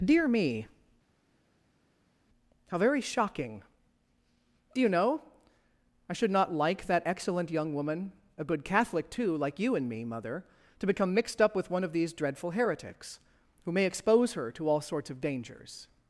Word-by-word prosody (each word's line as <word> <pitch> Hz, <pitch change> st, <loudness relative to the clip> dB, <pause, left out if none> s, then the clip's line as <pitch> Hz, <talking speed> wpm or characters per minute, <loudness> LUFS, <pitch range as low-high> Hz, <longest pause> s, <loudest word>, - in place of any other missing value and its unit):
"Dear 315 Hz, -, +6 dB
me, 150 Hz, -, +2 dB, 2.0 s
how 175 Hz, -, -3 dB
very 250 Hz, +10 st, +4 dB
shocking. 210 Hz, -, -2 dB, 1.1 s
Do 260 Hz, -, +2 dB
you 235 Hz, -, +6 dB
know, 240 Hz, -, +3 dB, 0.9 s
I -, -, -4 dB
should 220 Hz, +4 st, +1 dB
not 190 Hz, -2 st, +3 dB
like 160 Hz, +4 st, 0 dB
that 175 Hz, -2 st, +3 dB
excellent 175 Hz, 0 st, -2 dB
young 155 Hz, -1 st, -2 dB
woman, 155 Hz, +7 st, -3 dB, 0.3 s
a 155 Hz, -, -5 dB
good 155 Hz, -2 st, -3 dB
Catholic 195 Hz, -5 st, +2 dB
too, 225 Hz, -10 st, -1 dB
like 140 Hz, +1 st, -3 dB
you 240 Hz, +4 st, +2 dB
and 130 Hz, -, -2 dB
me, 115 Hz, -1 st, -6 dB
mother, 115 Hz, +10 st, -7 dB, 0.4 s
to 205 Hz, -, -2 dB
become 195 Hz, -1 st, +2 dB
mixed 230 Hz, -1 st, +1 dB
up 215 Hz, -1 st, +6 dB
with 185 Hz, -2 st, -2 dB
one 180 Hz, +1 st, 0 dB
of 175 Hz, -, -6 dB
these 165 Hz, -1 st, 0 dB
dreadful 150 Hz, +2 st, -4 dB
heretics, 240 Hz, +6 st, -3 dB, 0.4 s
who 170 Hz, -, -5 dB
may 195 Hz, +2 st, +3 dB
expose 225 Hz, +6 st, +4 dB
her 115 Hz, -, -5 dB
to 155 Hz, +5 st, -7 dB
all 150 Hz, 0 st, +3 dB
sorts 150 Hz, 0 st, -5 dB
of 130 Hz, -3 st, -11 dB
dangers. 135 Hz, -7 st, -7 dB
175 Hz, 165 wpm, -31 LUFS, 150-215 Hz, 2.0 s, Dear